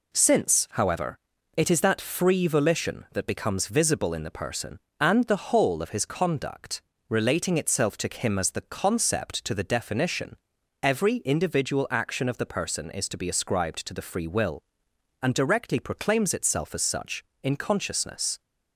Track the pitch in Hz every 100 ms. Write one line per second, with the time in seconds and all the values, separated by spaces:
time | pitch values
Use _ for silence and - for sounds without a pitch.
0 | _ - - 277 - - - - 98 82
1 | 65 - _ _ _ - 160 170 196 -
2 | - - 180 190 175 151 147 165 - -
3 | - 104 - 101 110 95 - 107 160 143
4 | 92 82 78 - 65 - - - _ _
5 | 151 220 233 202 - 233 135 80 80 104
6 | - - 180 151 - - - - _ _
7 | _ 110 110 165 185 165 - - 110 -
8 | - - 117 98 92 104 _ - 190 226
9 | - - - - - 101 95 120 - 98
10 | 90 - - - _ _ _ _ 139 131
11 | 202 240 - 151 180 143 131 139 135 123
12 | - - 127 - - - 80 - 78 98
13 | - 87 87 - - 95 82 - - 92
14 | - 95 82 101 98 73 _ _ _ _
15 | _ _ 131 135 139 220 - 131 - -
16 | - 220 202 - - - - - - -
17 | - - _ _ 139 143 - 202 - -
18 | - - - - _ _ _